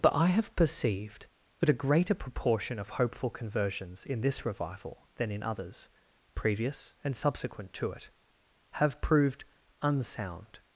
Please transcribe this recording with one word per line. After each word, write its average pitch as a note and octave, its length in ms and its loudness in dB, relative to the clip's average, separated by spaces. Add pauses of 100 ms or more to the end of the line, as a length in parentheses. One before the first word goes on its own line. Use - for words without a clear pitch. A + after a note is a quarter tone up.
But - 140 6
I D#3+ 120 6
have F#3 280 2
perceived G#2+ 720 0 (320)
that - 100 4
a D3 40 4
greater D3 420 2
proportion A#2 640 -2
of G2 100 -8
hopeful B2 400 0
conversions G2+ 760 -4
in A#2+ 180 -4
this C3+ 240 0
Revival - 680 -6
than A2 160 -2
in G#2 120 -4
others, G2+ 460 -6 (460)
previous A2+ 680 0
and C#3 140 -2
subsequent - 580 -2
to G2+ 180 -4
it, - 180 -14 (600)
have - 280 0
proved C#3+ 440 4 (360)
unsound. A#2 800 -2 (160)